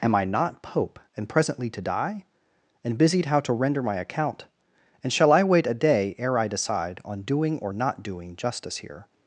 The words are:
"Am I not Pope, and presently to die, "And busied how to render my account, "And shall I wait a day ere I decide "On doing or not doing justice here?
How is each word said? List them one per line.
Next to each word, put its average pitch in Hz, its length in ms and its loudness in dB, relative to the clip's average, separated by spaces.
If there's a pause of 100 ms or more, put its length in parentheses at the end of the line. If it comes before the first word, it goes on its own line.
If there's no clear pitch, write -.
"Am 113 140 2
I 98 100 2
not 107 380 -2
Pope, - 360 -4 (200)
and 107 100 -6
presently 139 440 0
to 101 100 -10
die, 120 440 -4 (580)
"And 117 140 -4
busied 165 280 4
how 143 160 2
to 131 100 -4
render 135 320 0
my 104 120 -2
account, 123 500 -4 (580)
"And 131 80 -2
shall 151 220 6
I 185 100 8
wait 180 220 4
a 120 80 0
day 113 440 2
ere 127 200 0
I 113 100 2
decide 92 560 -4
"On 101 180 -8
doing 151 380 -2
or 98 140 -6
not 110 320 -2
doing 87 320 -10
justice - 420 -6
here? 80 300 -14 (180)